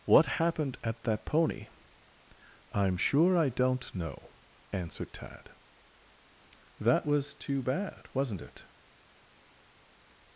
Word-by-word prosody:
What 160 Hz, -, +8 dB
happened 155 Hz, -1 st, 0 dB
at 115 Hz, 0 st, -3 dB
that 110 Hz, -2 st, -1 dB
pony?" 160 Hz, +1 st, +1 dB, 1.0 s
"I'm 95 Hz, -2 st, +1 dB
sure 165 Hz, -, +4 dB
I 160 Hz, -5 st, +4 dB
don't 125 Hz, 0 st, 0 dB
know," 85 Hz, -4 st, -6 dB, 0.4 s
answered 90 Hz, -4 st, -4 dB
Tad. -, -, -11 dB, 1.3 s
"That -, -, +3 dB
was 145 Hz, -1 st, +1 dB
too 140 Hz, -1 st, -2 dB
bad, 140 Hz, +11 st, -3 dB
wasn't 130 Hz, -, -1 dB
it?" -, -, -13 dB
130 Hz, 105 wpm, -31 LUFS, 110-150 Hz, 1.3 s, What